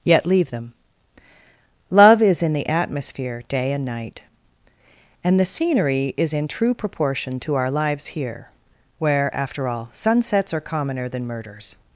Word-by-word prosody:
Yet 165 -2 +5
leave 180 -3 +2
them. 120 -1 -10 1.2
Love 210 +4 +9
is 195 -6 +4
in 165 -2 +1
the 145 -2 -3
atmosphere 135 -6 -2
day 135 0 -2
and 140 -1 -3
night, 115 -2 -8 1.0
and 180 +2 +3
the 190 - +3
scenery 150 - +1
is 160 -2 0
in 150 0 -2
true 230 +10 0
proportion 140 - -4
to 150 0 -3
our 130 -1 0
lives 150 +1 -1
here, 125 -7 -8 0.5
where, 145 -2 +1
after 135 0 -4
all, 120 -1 -6
sunsets 220 - +1
are 160 - -2
commoner 135 -5 -5
than 125 -1 -7
murders." 110 -3 -6
145 Hz, 150 wpm, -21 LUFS, 130-175 Hz, 1.2 s, Love